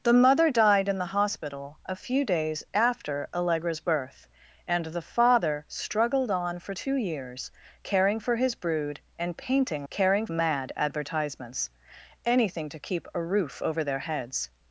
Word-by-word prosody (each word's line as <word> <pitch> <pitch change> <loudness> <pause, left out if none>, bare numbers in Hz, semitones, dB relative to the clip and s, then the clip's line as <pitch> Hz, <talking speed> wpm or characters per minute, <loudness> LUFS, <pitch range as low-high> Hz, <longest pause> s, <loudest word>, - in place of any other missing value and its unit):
The 235 - +5
mother 265 +6 +7
died 210 -6 +5
in 200 -1 +1
the 180 0 -4
hospital 150 -8 -2
a 185 - -4
few 265 +8 -1
days 155 -6 0
after 205 -11 +1
Allegra's 170 -2 0
birth, 155 -7 -2 0.4
and 175 -1 +1
the 165 +2 -5
father 175 -7 +3
struggled 235 +2 0
on 175 -2 -1
for 185 +3 -7
two 270 +8 -2
years, 140 - -4 0.3
caring 200 +2 +2
for 235 +2 0
his 255 0 +1
brood 150 -4 -3 0.2
and 175 0 -3
painting 220 - -1
caring 200 +3 +2
mad 160 -5 0
advertisements, 150 - -2 0.6
anything 205 - +2
to 155 - -10
keep 175 +3 -4
a 170 - -2
roof 180 -2 -1
over 160 -1 -1
their 135 +2 -3
heads. 130 - -3
175 Hz, 150 wpm, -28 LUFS, 155-215 Hz, 0.6 s, mother